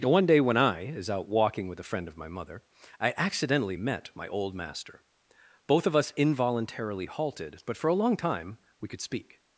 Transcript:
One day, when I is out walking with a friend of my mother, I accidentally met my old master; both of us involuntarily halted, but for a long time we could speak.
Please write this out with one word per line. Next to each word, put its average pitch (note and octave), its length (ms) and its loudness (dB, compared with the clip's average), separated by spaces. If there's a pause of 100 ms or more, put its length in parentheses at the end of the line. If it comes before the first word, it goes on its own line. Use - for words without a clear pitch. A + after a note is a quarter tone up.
One E3+ 220 6
day, D#3+ 160 8
when A#2+ 160 4
I A2 240 4
is G#2+ 280 -8
out G2 180 -2
walking G#2 400 2
with F2 120 -8
a F2+ 40 -14
friend F2+ 240 -6
of E2 100 -16
my D#2+ 100 -12
mother, E2+ 360 -12 (360)
I A#2 180 0
accidentally C#3 600 0
met G2+ 400 -6
my - 140 -10
old G2 260 -4
master; - 480 -12 (640)
both D#3+ 180 4
of D#3+ 100 2
us D3 200 2
involuntarily A#2+ 880 0
halted, E2+ 600 -8
but A#2 120 -4
for D#3 120 0
a E3+ 40 4
long G#3+ 220 2
time A2 440 -4 (220)
we G#2 80 -8
could - 120 -12
speak. - 400 -10 (160)